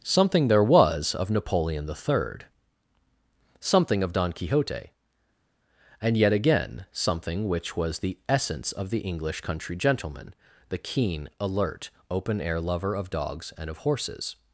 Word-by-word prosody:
Something 185 -6 +5
there 105 -2 +7
was 75 -6 +6
of 95 +3 -3
Napoleon 80 -7 -1
the 75 - -7
Third., - - -2 1.1
something 160 - +3
of 95 -2 -2
Don 90 -2 0
Quixote, 145 - -2 1.1
and 115 +1 +2
yet 105 -1 +6
again 105 -3 +2
something 85 +5 -2
which 85 -1 -3
was 80 -2 -2
the 95 -1 -4
essence 135 0 0
of 100 -1 -6
the 115 +2 -1
English 80 -5 -5
country 80 +2 -6
gentleman, 90 - -1 0.4
the - - -3
keen, 85 - -2
alert, 100 -1 -3 0.2
open 105 +3 -2
air 85 -2 -2
lover 90 +4 -2
of 95 -2 -5
dogs - - -5
and 80 0 -9
of 80 - -9
horses. 145 -4 -3
95 Hz, 145 wpm, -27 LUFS, 85-110 Hz, 1.1 s, there